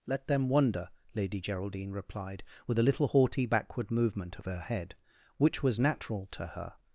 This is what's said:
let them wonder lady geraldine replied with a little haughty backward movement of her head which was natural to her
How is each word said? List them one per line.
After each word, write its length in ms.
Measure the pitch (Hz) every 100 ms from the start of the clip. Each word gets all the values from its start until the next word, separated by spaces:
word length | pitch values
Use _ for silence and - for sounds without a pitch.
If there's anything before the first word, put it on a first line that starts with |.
let 220 | - 139 -
them 220 | 139 131
wonder 400 | 139 135 92 82 - -
lady 260 | 110 95 101
geraldine 520 | 90 95 98 98 98
replied 520 | 98 - 107 95 95 - - -
with 120 | 117
a 40 |
little 260 | 120 - 147
haughty 400 | 139 131 - 120
backward 440 | 110 - - 107
movement 480 | 113 117 98 87 98
of 60 |
her 160 | 95 90
head 340 | - 110 85 - _ _ _ _
which 260 | 147 -
was 160 | 135 110
natural 480 | 139 - - 104 95
to 160 | - 85
her 280 | - 82 - _